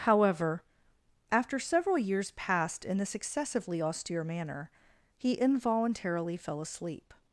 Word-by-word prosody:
However, 185 -7 +5 0.7
after 240 +4 +3
several 345 +6 +3
years 195 -4 0
passed 165 -4 0
in 185 - -1
this 200 -1 -1
excessively 220 - -2
austere 165 +1 -2
manner, 160 -2 -6 0.5
he 250 -1 +1
involuntarily 225 -10 +2
fell 150 -3 -6
asleep. 160 -1 -8
195 Hz, 115 wpm, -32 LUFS, 165-235 Hz, 0.7 s, However